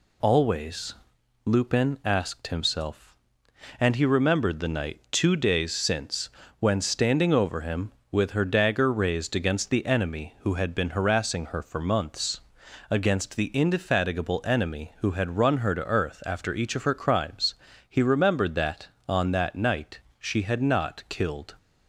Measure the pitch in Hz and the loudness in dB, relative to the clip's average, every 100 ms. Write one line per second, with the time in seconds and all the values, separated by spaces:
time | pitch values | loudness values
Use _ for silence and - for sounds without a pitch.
0 | _ _ 110 131 131 80 78 - - - | _ _ 4 4 4 0 -4 -10 -12 -14
1 | _ _ _ _ - 120 123 123 135 139 | _ _ _ _ 2 2 4 2 0 -2
2 | 110 98 90 - - 82 - - 78 - | 0 0 -2 -10 -6 -2 -2 -2 -6 -8
3 | - _ _ _ _ _ - - 123 120 | -20 _ _ _ _ _ -20 0 0 2
4 | 139 135 139 165 107 78 85 80 76 - | 4 4 4 2 2 0 -2 -2 -4 -8
5 | _ - 170 180 120 85 82 - - 78 | _ 0 2 2 2 2 0 -2 -2 -2
6 | 69 - - - - _ 110 98 - - | -4 -10 -10 -14 -20 _ 2 2 -2 0
7 | 117 143 175 143 95 82 80 82 104 _ | 2 2 4 4 2 -2 -4 -4 -6 _
8 | _ 101 98 104 95 104 107 107 135 113 | _ 0 2 0 2 4 2 2 0 2
9 | 92 85 80 98 92 98 - 127 - 127 | 0 0 -2 -2 0 0 0 -2 2 0
10 | 87 78 78 - 98 90 92 85 87 98 | 0 -4 -10 -6 -4 -2 -2 -2 -2 0
11 | 98 110 113 90 78 82 - - 85 110 | 2 2 0 -6 -4 -8 -6 -6 0 0
12 | 78 - - - - _ - - - 104 | -2 -6 -6 -6 -14 _ -20 -20 -4 0
13 | 101 98 - - 107 135 165 180 - 110 | 2 0 -2 -4 -2 0 0 0 0 0
14 | 90 85 82 90 107 123 87 76 78 - | 2 -2 -2 -2 0 0 0 -4 -12 -4
15 | 104 87 90 87 123 143 113 87 - 110 | -2 -2 -4 2 2 2 0 -2 0 0
16 | 78 - - 87 - 87 117 127 143 135 | -2 -6 -8 -6 -6 -4 -4 -2 -2 -2
17 | - 110 78 - - - - - _ - | 0 0 -2 -4 -6 -6 -20 -20 _ 0
18 | 123 135 190 160 92 82 76 - - _ | 2 4 2 2 0 0 -2 -4 -18 _
19 | - 92 92 90 90 - 120 87 76 - | -2 0 2 2 0 0 -2 -2 -6 -20
20 | _ _ - 110 95 120 139 117 78 - | _ _ -4 -2 0 0 2 2 -2 -8
21 | - - 87 73 71 - _ _ | -14 -4 -4 -4 -12 -20 _ _